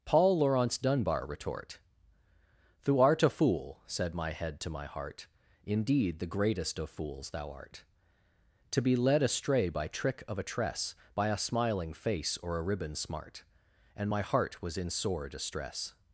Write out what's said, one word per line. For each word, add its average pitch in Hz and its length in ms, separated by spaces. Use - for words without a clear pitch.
Paul 180 340
Laurence 135 400
Dunbar 104 480
Retort - 540
THOU 139 160
art 143 240
a 151 60
fool," 76 560
said 87 280
my 80 180
head 78 300
to - 80
my 73 160
heart, 71 420
"Indeed, 107 560
the 98 60
greatest 92 540
of 78 100
fools 71 400
thou 73 220
art, - 340
To 131 100
be 127 140
led 131 260
astray 123 480
by 78 180
trick - 400
of 98 120
a 95 40
tress, - 520
By 101 160
a 104 80
smiling 107 560
face - 460
or 85 180
a 85 60
ribbon 87 320
smart;" - 480
And 104 140
my 104 140
heart - 400
was 87 160
in 90 100
sore 85 400
distress. - 680